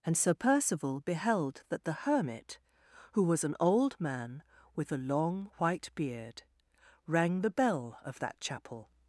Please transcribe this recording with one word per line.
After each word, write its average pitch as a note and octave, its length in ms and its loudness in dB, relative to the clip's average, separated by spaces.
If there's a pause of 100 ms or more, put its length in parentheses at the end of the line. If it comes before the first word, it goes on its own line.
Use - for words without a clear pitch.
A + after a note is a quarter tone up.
And E3 140 0
Sir F3+ 160 4
Percival D#3+ 680 2
beheld F3 680 -2
that - 140 -6
the - 240 -4
hermit, E3 520 0 (520)
who G#3+ 100 2
was E3+ 220 2
an D3 160 -2
old A3 400 4
man C3 420 -4 (340)
with D3+ 160 -4
a D3 60 -2
long D#3+ 600 -2
white E3+ 360 -2
beard, A#2+ 500 -6 (640)
rang F3 360 2
the A3 80 0
bell E3 560 0
of - 140 -10
that - 200 -6
chapel. A#2 500 -10 (180)